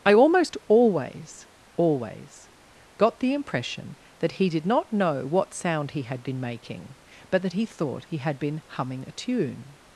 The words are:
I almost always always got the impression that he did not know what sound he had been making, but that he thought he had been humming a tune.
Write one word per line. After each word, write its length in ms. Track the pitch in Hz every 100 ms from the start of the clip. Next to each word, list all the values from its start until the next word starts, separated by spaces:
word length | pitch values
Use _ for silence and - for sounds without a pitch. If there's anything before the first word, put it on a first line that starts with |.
I 120 | 202
almost 420 | 214 294 370 320 - -
always 760 | 220 240 165 123 - 160 - - - -
always 760 | - 170 139 107 - - - - - - - - -
got 220 | 220 -
the 160 | 254
impression 640 | 285 - 135 - - 165 - - -
that 160 | 165
he 160 | - 190
did 160 | 160
not 260 | 165 254 370
know 360 | 208 180 135 135
what 260 | 180 -
sound 380 | - 180 160 143
he 100 | 156
had 220 | 117 127
been 160 | 131 131
making, 560 | 123 120 - 113 - - - - -
but 140 | 185
that 100 | 185
he 140 | 185 226
thought 380 | - 147 110
he 120 | - 156
had 220 | 151 139
been 240 | 147 156
humming 420 | - - 127 131 135
a 40 |
tune. 680 | - - 247 139 110 131 143 -